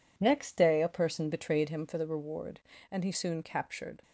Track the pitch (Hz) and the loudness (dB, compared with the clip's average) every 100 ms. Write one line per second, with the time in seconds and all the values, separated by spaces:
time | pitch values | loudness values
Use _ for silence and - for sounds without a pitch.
0 | _ _ 214 285 - - 170 156 170 - | _ _ 2 2 -2 4 6 6 2 2
1 | 165 - 156 156 - 151 151 160 - 165 | 0 0 -4 -4 0 0 2 -2 -6 -4
2 | 160 156 147 156 - 156 _ - - 196 | -4 -4 -6 -8 -8 -12 _ -20 -8 -4
3 | 190 180 180 165 - 143 - - - - | -2 -2 -4 -4 -4 -4 -4 -10 -12 -12
4 | _ | _